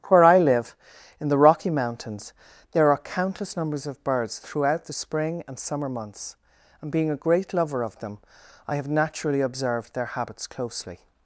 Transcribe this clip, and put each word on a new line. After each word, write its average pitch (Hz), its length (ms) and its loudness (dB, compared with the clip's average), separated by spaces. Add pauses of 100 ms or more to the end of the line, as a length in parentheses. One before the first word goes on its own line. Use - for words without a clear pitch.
Where 175 160 8
I 170 160 10
live, 127 360 2 (440)
in 151 100 -4
the 143 80 2
Rocky 156 320 6
Mountains, 120 640 -6 (400)
there 151 180 4
are 139 60 4
countless - 580 -6
numbers 147 320 -6
of 139 160 -12
birds 123 360 -2
throughout 147 460 -4
the 151 80 -14
spring 160 540 -6
and 131 100 -14
summer 143 320 -8
months 110 460 -12 (460)
and, 151 100 -10
being 160 180 -2
a 151 60 -2
great 170 380 0
lover 151 300 -2
of 110 160 -8
them, 104 200 -10 (480)
I 151 80 -4
have 143 140 -6
naturally 151 520 -2
observed 123 520 -4
their 123 140 -6
habits - 400 -10
closely. - 520 -12 (260)